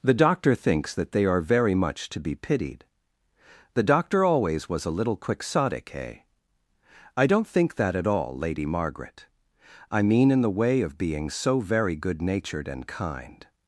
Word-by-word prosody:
"The 130 0 +5
Doctor 155 -2 +5
thinks 75 -8 -1
that - - -5
they 100 -1 +2
are 90 -1 +2
very 110 +3 +3
much 95 0 -1
to - - -8
be - - -4
pitied." 65 -1 -4 0.9
"The - - +2
Doctor 170 +7 +3
always 120 - +1
was - - -4
a - - -2
little - - -2
Quixotic - - -3
eh?" 65 -3 -10 1.0
"I 130 +2 +5
don't 210 +2 +3
think 175 -5 +1
that 95 0 0
at 90 - -2
all, 100 -11 -1
Lady 75 +1 -4
Margaret." 80 -2 -6 0.7
"I 105 - +1
mean 115 +6 +6
in 130 -1 +4
the 115 - +2
way 115 +6 +2
of 70 -4 -5
being 75 -4 -4
so 130 - 0
very 110 -6 0
good 80 +1 -5
natured 85 -5 -4
and 65 -2 -10
kind. - - -9
100 Hz, 175 wpm, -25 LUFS, 80-130 Hz, 1.0 s, mean